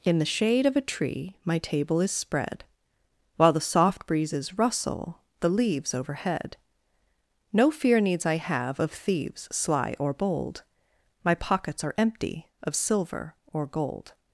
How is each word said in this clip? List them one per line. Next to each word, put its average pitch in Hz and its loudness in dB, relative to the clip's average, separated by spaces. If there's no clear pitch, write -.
In 170 4
the 156 4
shade 233 2
of 269 4
a 285 4
tree - -6
my 165 0
table 156 0
is 190 2
spread, - -4
While 160 8
the 156 0
soft - 2
breezes 156 -2
rustle - -2
the 170 2
leaves 190 0
overhead, 143 -6
No 233 6
fear 240 4
needs 185 2
I 160 2
have 135 -4
of 160 0
thieves - -4
sly - -2
or 143 -2
bold, 175 -4
My 170 4
pockets - -4
are 147 -4
empty 220 -2
of - -4
silver - -2
or 151 -4
gold. 139 -6